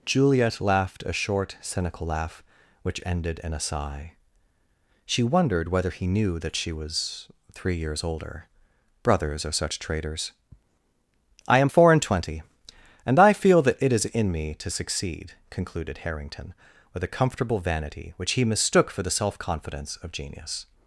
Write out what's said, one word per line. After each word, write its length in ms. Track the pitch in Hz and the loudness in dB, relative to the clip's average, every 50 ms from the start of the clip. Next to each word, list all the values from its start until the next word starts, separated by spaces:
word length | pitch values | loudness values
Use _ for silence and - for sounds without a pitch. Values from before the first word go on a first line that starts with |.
| _ | _
Juliet 540 | - - 131 139 139 139 123 120 113 - - | 0 2 4 6 6 6 4 4 2 0 0
laughed 440 | - 101 95 95 92 90 - - - | 0 2 4 4 2 0 -6 -8 -8
a 80 | - 85 | -6 -4
short 440 | - - - 101 98 95 - - - | -4 -2 0 0 0 -2 -4 -8 -14
cynical 460 | - - - 98 90 85 - - 82 | -12 -6 -4 -2 -4 -4 -4 -6 -4
laugh, 360 | 82 80 78 80 82 - - - _ _ _ _ _ _ _ | -4 -2 -2 -4 -6 -8 -14 -20 _ _ _ _ _ _ _
which 200 | _ 92 - - - | _ -6 -6 -6 -4
ended 340 | 92 90 87 82 82 82 - - | -2 -2 -2 -2 -4 -6 -6 -6
in 100 | 82 80 | -6 -6
a 60 | 76 | -6
sigh. 540 | - - 90 76 71 71 69 71 73 82 _ _ _ _ _ _ _ _ _ _ _ _ _ _ _ _ _ _ _ | -6 -6 -6 -6 -6 -8 -10 -12 -14 -16 _ _ _ _ _ _ _ _ _ _ _ _ _ _ _ _ _ _ _
She 180 | - - - 120 | -4 -2 0 0
wondered 460 | 120 151 180 180 131 92 82 82 87 | 2 4 4 4 4 2 0 0 2
whether 220 | 90 92 90 90 | 0 0 0 0
he 160 | - - 95 | -4 -2 -2
knew 340 | 90 92 107 110 98 85 85 | 0 2 2 2 0 0 -2
that 160 | 82 78 - | -4 -6 -6
she 160 | - - 87 | -6 -6 -6
was 560 | 80 78 78 78 78 - - - - - - - - _ _ - | -6 -8 -8 -6 -6 -6 -6 -6 -10 -12 -16 -20 -20 _ _ -20
three 240 | - - - 95 90 | -20 -6 -2 -2 -2
years 260 | 82 80 78 76 78 | -2 -2 -4 -4 -4
older. 460 | - 82 80 78 - - - 80 - _ _ _ _ _ _ _ _ _ _ _ | -4 -4 -4 -4 -8 -10 -12 -14 -16 _ _ _ _ _ _ _ _ _ _ _
Brothers 420 | _ 117 104 85 80 76 73 76 - | _ 2 4 4 2 -2 -4 -4 -6
are 80 | 78 | -4
such 280 | 76 - 80 76 - - | -2 -2 -4 -4 -4 -8
traitors. 520 | - - 80 78 80 78 78 - - - _ _ _ _ - _ _ _ _ _ _ _ _ _ _ _ _ _ _ _ _ _ _ - | -6 -4 -4 -4 -4 -6 -6 -6 -8 -10 _ _ _ _ -20 _ _ _ _ _ _ _ _ _ _ _ _ _ _ _ _ _ _ 2
"I 100 | 123 131 | 4 4
am 100 | 139 | 4
four 260 | 139 - 175 170 170 | 6 6 8 8 8
and 100 | 160 151 | 8 6
twenty, 420 | - - 101 87 85 - 80 78 - _ _ _ _ - _ - - - _ _ _ | 4 2 0 0 0 -4 -10 -10 -12 _ _ _ _ -20 _ -20 -20 -20 _ _ _
and 120 | - 127 | 2 6
I 160 | 160 196 214 202 | 8 8 8 6
feel 280 | - - 196 185 170 139 | 6 6 6 6 8 6
that 180 | 131 - - | 4 2 2
it 100 | 139 131 | 2 2
is 140 | 123 107 - | 2 2 0
in 260 | 113 - 113 110 95 | 0 0 0 0 0
me 220 | 85 80 78 76 73 | 0 -2 -4 -6 -8
to 140 | _ - 98 | _ -8 -8
succeed," 640 | - - - - - - - 90 80 80 - 85 - _ _ _ | -6 -6 -6 -6 -6 -6 -4 -6 -6 -8 -12 -16 -18 _ _ _
concluded 500 | - - 90 - - 85 80 - 76 - | -8 -8 -8 -6 -6 -8 -8 -8 -10 -8
Harrington, 540 | - 85 80 76 73 76 - - 69 - - _ _ - _ _ _ _ _ | -8 -8 -6 -6 -8 -10 -12 -12 -14 -14 -16 _ _ -20 _ _ _ _ _
with 100 | 87 85 | -6 -6
a 100 | - - | -6 0
comfortable 460 | - 127 127 - - 131 113 120 101 | 0 0 0 0 -2 -2 -2 -2 -2
vanity 540 | 87 90 82 78 76 73 - 85 82 82 - | 0 -2 -2 -2 -4 -6 -10 -12 -14 -14 -10
which 160 | - 92 - - | -6 -4 -2 0
he 100 | 127 127 | 2 2
mistook 480 | 110 110 - - - - 185 156 - | 2 2 0 0 4 4 4 4 4
for 120 | - - 90 | -2 -4 -4
the 80 | 90 | -2
self 260 | - - 107 101 - | -2 0 0 -2 -2
confidence 600 | - - - 85 78 - - - 71 71 - - | -4 -4 -4 -4 -4 -4 -8 -8 -8 -8 -10 -12
of 140 | - - 85 | -12 -12 -10
genius. 560 | - - 71 71 - - - - - - - _ _ _ _ | -10 -10 -10 -10 -12 -14 -10 -10 -10 -10 -12 _ _ _ _